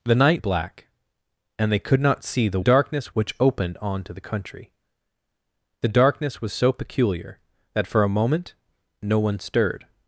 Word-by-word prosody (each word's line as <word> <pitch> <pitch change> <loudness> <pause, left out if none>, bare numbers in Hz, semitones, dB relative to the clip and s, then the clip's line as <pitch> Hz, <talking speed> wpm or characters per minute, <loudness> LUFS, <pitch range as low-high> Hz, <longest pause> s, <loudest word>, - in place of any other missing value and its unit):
The 120 -1 +4
night 145 +6 +5
black, 90 - -4 0.7
and 110 0 0
they 105 - +3
could 135 +5 +2
not 140 0 +2
see 120 -4 0
the 95 -1 -2
darkness 135 +6 +2
which 110 -2 -2
opened 100 -10 +1
on 95 -2 -5
to - - -12
the - - -14
country. 105 -3 -9 1.1
The 120 - +2
darkness 135 +4 +2
was 110 -2 -5
so 125 +4 +3
peculiar 105 -9 -3 0.3
that - - 0
for 105 - +2
a 100 - +1
moment 120 - -1 0.5
no 105 +1 +1
one 105 -1 0
stirred. - - -1
110 Hz, 165 wpm, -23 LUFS, 100-130 Hz, 1.1 s, night